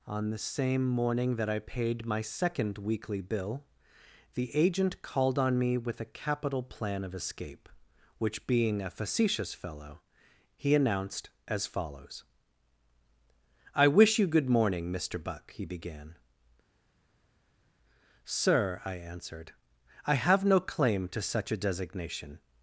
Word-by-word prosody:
"On 105 +1 -3
the 110 - -5
same 130 +3 0
morning 125 0 +1
that 110 -2 -1
I 105 0 0
paid 115 0 -3
my 110 -1 0
second 110 - -2
weekly 105 -1 -3
bill 105 +7 -4 0.7
the 125 +1 -3
agent 185 +4 +2
called 130 0 0
on 130 -2 +3
me 125 0 +2
with 120 -1 -5
a 115 - -9
capital 145 -3 -2
plan 100 -5 -5
of 95 -1 -8
escape, 95 - -8 0.5
which 110 -1 -3
(being 115 -5 +2
a 95 - -4
facetious 110 - 0
fellow) 75 -2 -12 0.6
he 145 - +2
announced 100 -9 +1 0.2
as - - -1
follows: 70 0 -8 1.5
'I 145 0 +8
wish 215 +8 +8
you 210 - +5
good 160 -6 +3
morning, 95 -8 +2
Mister 90 -2 -3
Buck,' - - -9
he - - -8
began. 85 -3 -10 2.1
'Sir,' 90 -2 +2
I 95 - -4
answered, 85 -2 -11 0.5
'I 150 - +4
have 185 +9 +5
no 195 -2 +7
claim 110 - +1
to 110 - -4
such 105 +1 -2
a 110 - 0
designation. 90 -5 -5
110 Hz, 135 wpm, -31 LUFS, 95-130 Hz, 2.1 s, I